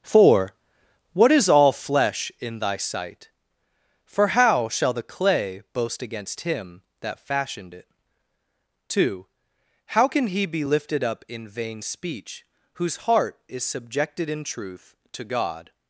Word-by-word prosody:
Four, 95 Hz, -, +6 dB, 0.6 s
What 225 Hz, -, +7 dB
is 285 Hz, -11 st, +6 dB
all 145 Hz, -2 st, +8 dB
flesh 140 Hz, +1 st, 0 dB
in 115 Hz, -2 st, -8 dB
Thy 100 Hz, -2 st, -2 dB
sight? -, -, -6 dB, 0.7 s
For 205 Hz, 0 st, +1 dB
how 225 Hz, -, +5 dB
shall 120 Hz, +2 st, 0 dB
the 120 Hz, -1 st, -6 dB
clay 105 Hz, -, 0 dB
boast 120 Hz, 0 st, -3 dB
against 110 Hz, -5 st, -7 dB
Him 100 Hz, -, -5 dB, 0.2 s
that -, -, -8 dB
fashioned 135 Hz, -10 st, -4 dB
it?(two) 90 Hz, +1 st, -6 dB, 0.6 s
How 230 Hz, +4 st, +4 dB
can 275 Hz, -4 st, 0 dB
he 200 Hz, +1 st, -1 dB
be 160 Hz, -3 st, -4 dB
lifted 150 Hz, +1 st, -1 dB
up 115 Hz, -2 st, -3 dB
in 115 Hz, -2 st, -11 dB
vain 110 Hz, 0 st, -8 dB
speech 165 Hz, -, -8 dB, 0.3 s
whose 175 Hz, -2 st, -4 dB
heart 230 Hz, -1 st, +2 dB
is 125 Hz, -1 st, -5 dB
subjected 145 Hz, +7 st, -3 dB
in 150 Hz, 0 st, -5 dB
truth 95 Hz, -9 st, -10 dB, 0.2 s
to -, -, -9 dB
God? -, -, -4 dB
140 Hz, 135 wpm, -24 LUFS, 110-175 Hz, 0.7 s, all